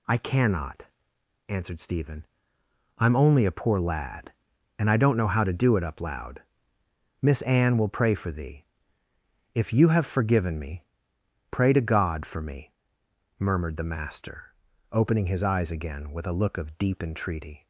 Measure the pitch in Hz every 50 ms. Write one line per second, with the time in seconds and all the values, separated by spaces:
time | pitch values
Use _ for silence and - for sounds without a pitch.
0 | _ - 120 117 - - - 135 127 110 95 82 69 64 - - - _ _ _
1 | _ _ _ _ _ _ _ _ _ - 104 95 87 - 87 80 - - 90 82
2 | 76 82 78 78 - _ _ _ _ _ _ _ _ _ _ _ _ _ _ -
3 | 113 120 123 127 143 151 151 135 110 92 - - - 120 107 95 85 85 82 78
4 | 69 62 - 73 - - _ _ _ _ _ _ _ _ _ - 107 107 107 113
5 | 135 143 123 113 113 98 90 110 107 95 87 87 123 127 113 95 85 80 76 -
6 | 85 80 71 62 60 60 64 - _ _ _ _ _ _ _ _ _ _ _ _
7 | _ _ _ _ - 139 143 - - 127 127 127 123 123 123 113 107 101 - -
8 | 123 113 107 - - 87 78 76 71 64 71 69 _ _ _ _ _ _ _ _
9 | _ _ _ _ _ _ _ _ _ _ _ 117 110 - 113 120 160 165 160 170
10 | 147 - - 131 113 107 120 110 90 90 80 78 71 69 85 - _ _ _ _
11 | _ _ _ _ _ _ _ _ _ _ - - 123 131 139 143 120 110 113 104
12 | 95 87 80 80 80 - - 82 78 78 67 60 - _ _ _ _ _ _ _
13 | _ _ _ _ _ _ _ _ 98 98 95 90 87 82 80 82 82 82 82 78
14 | 76 73 - - - - - - - - _ _ _ _ _ _ _ _ - 113
15 | 113 - 117 110 98 85 98 87 98 98 95 92 87 80 82 80 80 80 73 71
16 | 73 73 73 82 82 92 85 90 107 101 - - 76 76 76 _ 101 98 95 _
17 | 85 82 80 - - 92 82 78 78 78 76 - _